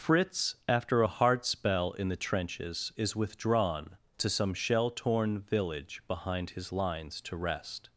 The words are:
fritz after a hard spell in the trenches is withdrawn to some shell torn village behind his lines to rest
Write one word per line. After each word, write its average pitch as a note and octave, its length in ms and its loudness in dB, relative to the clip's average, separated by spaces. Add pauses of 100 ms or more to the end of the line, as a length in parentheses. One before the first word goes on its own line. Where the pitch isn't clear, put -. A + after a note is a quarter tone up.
fritz - 540 2 (120)
after A#2+ 360 4
a G#2+ 60 6
hard B2 360 4
spell F#2 480 0
in G2 160 -2
the F#2 80 0
trenches - 800 -4
is G#2+ 220 -2
withdrawn G2+ 800 0 (200)
to G#2+ 120 0
some G2 240 0
shell A#2 360 0
torn A2 520 0
village F2 680 -2
behind F2+ 440 -4
his F2+ 220 -8
lines E2+ 500 -2
to - 140 -8
rest E2 500 -4 (100)